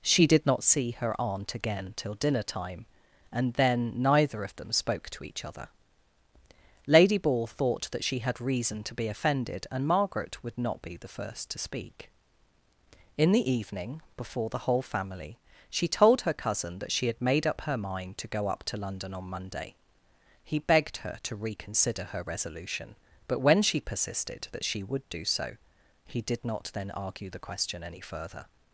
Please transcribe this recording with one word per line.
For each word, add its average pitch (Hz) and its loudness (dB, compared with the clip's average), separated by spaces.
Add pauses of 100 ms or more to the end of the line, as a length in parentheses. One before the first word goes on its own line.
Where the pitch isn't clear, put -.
She - 6
did 151 6
not 135 2
see 123 4
her 113 -2
aunt 101 -2
again 98 -4
till 104 -6
dinner 135 2
time, 92 -6 (460)
and 123 0
then 120 4
neither 139 4
of 98 -10
them - -8
spoke - -2
to - -12
each - -10
other. - -12 (1160)
Lady 185 10
Ball 123 2
thought - 0
that - -4
she 127 -2
had 123 -2
reason 120 -2
to - -8
be 117 -2
offended, 117 0
and 131 -2
Margaret 185 0
would 120 -6
not 120 -2
be 87 -10
the - -14
first - -10
to - -8
speak. - -10 (1080)
In 156 6
the 208 4
evening, 113 -4 (160)
before 117 -4
the - -6
whole 127 4
family, 95 -6 (320)
she - 0
told 226 6
her 160 0
cousin 90 -4
that - -6
she - 0
had 113 -2
made 135 4
up - 0
her 143 -2
mind 95 -6
to - -10
go 104 -2
up - -2
to - -4
London 98 -6
on 92 -8
Monday. 92 -8 (680)
He 151 -2
begged 156 2
her - -8
to - -6
reconsider 107 -2
her 87 -6
resolution, 82 -8 (320)
but 131 0
when 156 8
she 165 2
persisted - -6
that - -6
she - -2
would 123 -6
do 82 -8
so, - -2 (520)
he 120 -4
did - -4
not 113 -4
then 98 -4
argue 95 -6
the 90 -12
question - -6
any 85 -12
further. 80 -10 (280)